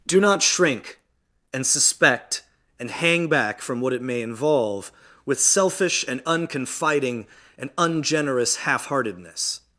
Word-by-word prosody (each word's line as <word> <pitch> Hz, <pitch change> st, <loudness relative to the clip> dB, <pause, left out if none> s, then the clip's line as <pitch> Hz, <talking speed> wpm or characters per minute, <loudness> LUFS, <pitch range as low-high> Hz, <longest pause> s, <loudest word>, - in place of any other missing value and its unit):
Do 185 Hz, +3 st, +4 dB
not 200 Hz, 0 st, +3 dB
shrink, 150 Hz, -, +2 dB, 0.5 s
and -, -, -5 dB
suspect, -, -, +3 dB, 0.4 s
and 120 Hz, 0 st, -10 dB
hang 170 Hz, +3 st, +1 dB
back 140 Hz, -10 st, 0 dB
from 125 Hz, -2 st, -6 dB
what 130 Hz, 0 st, -2 dB
it 125 Hz, -, -5 dB
may 125 Hz, -1 st, -5 dB
involve, 115 Hz, -4 st, -2 dB, 0.3 s
with -, -, -3 dB
selfish 190 Hz, -2 st, +3 dB
and 125 Hz, 0 st, -6 dB
unconfiding 145 Hz, -, -2 dB, 0.3 s
and 130 Hz, -, -11 dB
ungenerous 150 Hz, -7 st, 0 dB
half -, -, -2 dB
heartedness. 100 Hz, -, -4 dB
140 Hz, 130 wpm, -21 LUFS, 120-165 Hz, 0.5 s, Do